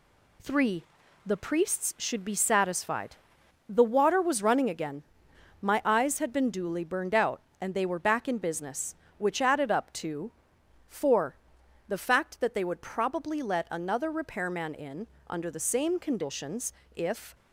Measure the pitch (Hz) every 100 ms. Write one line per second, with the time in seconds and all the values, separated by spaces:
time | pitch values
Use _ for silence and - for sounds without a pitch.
0 | _ _ _ _ - 277 254 175 - _
1 | _ _ 190 202 - 302 403 - - -
2 | - 226 190 202 - 214 185 180 - 131
3 | 101 - _ _ _ _ - 208 233 254
4 | 294 370 349 240 208 254 254 165 151 143
5 | - _ _ - - - 196 214 - 220
6 | 285 - 302 277 254 185 175 170 165 185
7 | 185 214 165 - _ _ 190 190 185 175
8 | 214 226 - 240 175 156 147 135 - -
9 | _ _ 208 - 262 285 269 175 - -
10 | 160 147 214 _ _ _ _ _ _ -
11 | 294 220 151 - _ - _ _ - 190
12 | - 254 311 - 240 220 175 170 - -
13 | 240 294 - 302 240 175 - 165 180 226
14 | 320 311 311 214 180 175 160 147 143 143
15 | 233 - - 175 170 156 - 240 311 359
16 | - 226 147 - 139 214 - - _ -
17 | 170 214 - - _